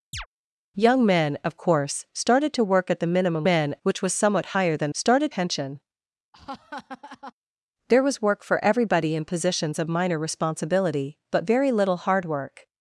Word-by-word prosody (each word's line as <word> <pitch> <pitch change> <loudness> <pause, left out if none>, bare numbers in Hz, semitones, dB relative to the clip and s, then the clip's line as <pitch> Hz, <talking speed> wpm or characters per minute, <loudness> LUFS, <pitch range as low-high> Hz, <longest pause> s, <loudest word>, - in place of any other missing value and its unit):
Young 240 +3 +5
men, 160 -7 +2
of 170 - -3
course, 150 -6 -1
started 270 +5 +2
to 240 - +2
work 185 -3 +1
at 175 - -1
the 170 - -2
minimum 175 -2 0
men, 155 -6 +2
which 195 0 -1
was 190 -3 -1
somewhat 200 -3 0
higher 175 -6 +1
than 150 -1 -3
started 260 - +2
pension. 145 -7 -4 2.1
There 245 +3 +5
was 275 -3 -1
work 205 -1 0
for - - -1
everybody 195 -7 +2
in 155 - -3
positions 170 -2 -2
of 165 - -2
minor 170 0 -1
responsibility, 160 -1 -2
but - - -1
very 260 +4 +2
little 195 -5 +1
hard 190 +1 0
work. 145 -4 -8
180 Hz, 155 wpm, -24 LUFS, 160-205 Hz, 2.1 s, Young